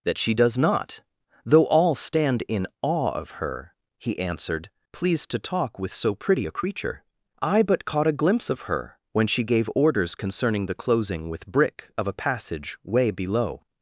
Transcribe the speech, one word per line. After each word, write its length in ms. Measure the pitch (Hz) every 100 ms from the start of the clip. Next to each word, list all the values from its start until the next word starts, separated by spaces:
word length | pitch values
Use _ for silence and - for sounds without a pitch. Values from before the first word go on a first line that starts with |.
"That 140 | - 82
she 160 | -
does 240 | 113 120 117
not, 440 | 160 196 - - _ _ _ _
though 200 | 113 151
all 280 | 156 156 175
stand 500 | 139 - 160 147 120 -
in 180 | 107 92 _
awe 300 | 139 165 120
of 300 | 71 82 -
her," 340 | 76 64 - _ _ _
he 180 | 117 -
answered, 520 | 90 82 - 80 80 _ _
pleased 380 | - 180 165 -
to 100 | 113
talk 380 | - 180 131 -
with 160 | 95
so 220 | - 113
pretty 320 | 98 - 180
a 80 | 82
creature. 500 | - 190 - - - _ _ _ _
"I 220 | 147 208
but 220 | 202 180
caught 220 | - 151 156
a 120 | 147
glimpse 300 | 156 233 -
of 140 | 131
her 340 | - 76 60 _ _
when 140 | 110 110
she 160 | -
gave 280 | 110 113 110
orders 400 | - 156 113 87
concerning 540 | - 95 - 120 104 95
the 100 | 92
closing 520 | - 117 101 85 80
with 180 | 82 -
brick 420 | 135 147 - - -
of 80 | 98
a 140 | -
passage 580 | 143 123 - 80 73 -
way 260 | - 117 120
below. 540 | 95 92 110 101 65 _ _